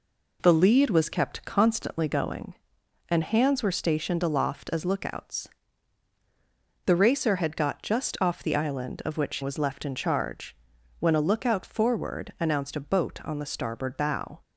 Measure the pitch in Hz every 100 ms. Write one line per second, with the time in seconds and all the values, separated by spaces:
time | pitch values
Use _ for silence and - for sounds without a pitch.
0 | _ _ _ _ 180 160 190 247 277 170
1 | 160 - 214 - - - 226 - - -
2 | 156 147 - - - - _ _ _ _
3 | _ 170 165 220 262 277 202 - 170 156
4 | - 175 170 147 131 - - 160 175 196
5 | - - _ - - _ _ _ _ _
6 | _ _ _ _ _ _ _ _ - 175
7 | 208 277 220 185 160 - 147 - - 233
8 | - - 180 - 165 - 156 139 127 -
9 | - 151 143 - 139 139 143 - 143 127
10 | 175 143 58 - - _ _ _ _ -
11 | 170 156 156 220 247 196 - - 226 220
12 | - 76 - - 165 147 139 143 143 190
13 | 117 - - 151 143 - 120 117 131 131
14 | 151 117 - 175 _